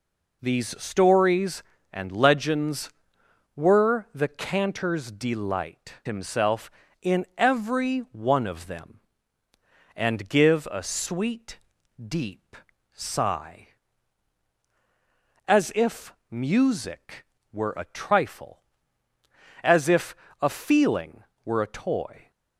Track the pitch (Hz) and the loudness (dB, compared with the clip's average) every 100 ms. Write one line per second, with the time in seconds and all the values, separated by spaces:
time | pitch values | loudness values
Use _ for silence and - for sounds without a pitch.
0 | _ _ _ _ 123 123 113 - - - | _ _ _ _ -2 -2 -4 -10 -4 2
1 | 185 190 185 180 196 - _ _ _ 95 | 6 6 4 0 -4 -8 _ _ _ -12
2 | 95 98 135 147 135 151 151 143 - _ | -8 4 4 4 0 -2 -2 -6 -10 _
3 | _ _ _ _ _ - 160 208 220 233 | _ _ _ _ _ 0 4 6 4 0
4 | 202 135 143 - - 190 196 190 185 165 | -6 -4 -4 -4 -4 -2 -2 -4 -4 -4
5 | 117 101 123 113 101 95 82 - - - | -6 -6 -4 -2 -2 -2 -4 -12 -20 -14
6 | - 101 92 120 107 110 - _ _ _ | -10 -8 -4 0 2 0 -6 _ _ _
7 | 185 185 - - 247 254 214 254 254 262 | -2 -2 -2 0 2 2 -2 -4 -2 -4
8 | 233 113 113 139 107 85 87 85 - - | -8 -6 0 0 0 -6 -12 -14 -14 -20
9 | _ _ _ _ _ _ _ _ _ - | _ _ _ _ _ _ _ _ _ -4
10 | 113 113 101 143 156 160 - 95 - - | -2 -2 0 6 6 4 -2 -10 -8 -8
11 | - 175 226 233 - - _ _ _ - | -6 -4 -4 -6 -16 -20 _ _ _ -18
12 | 110 165 113 87 _ - _ _ _ - | -8 -6 -6 -10 _ -20 _ _ _ -14
13 | - - 110 82 78 82 _ _ _ _ | -8 -2 -2 -2 -8 -20 _ _ _ _
14 | _ _ _ _ _ _ _ _ _ _ | _ _ _ _ _ _ _ _ _ _
15 | _ _ _ _ - 208 170 208 233 - | _ _ _ _ 2 2 4 0 -2 -2
16 | - _ _ 117 131 220 269 190 101 82 | -20 _ _ -6 0 2 2 0 -6 -12
17 | - - _ _ _ 104 107 - 87 - | -16 -20 _ _ _ -6 -4 -4 -12 -14
18 | - 202 127 - - - _ _ _ _ | 2 2 2 -10 -20 -20 _ _ _ _
19 | _ _ _ _ - - 143 170 143 170 | _ _ _ _ -20 -4 4 4 4 2
20 | - - _ _ 147 - - 302 262 101 | 0 -18 _ _ -4 -4 2 4 4 0
21 | 78 - _ _ - 113 104 - - 117 | -6 -20 _ _ -4 -2 -2 -6 -4 -4
22 | - - _ _ _ | -6 -14 _ _ _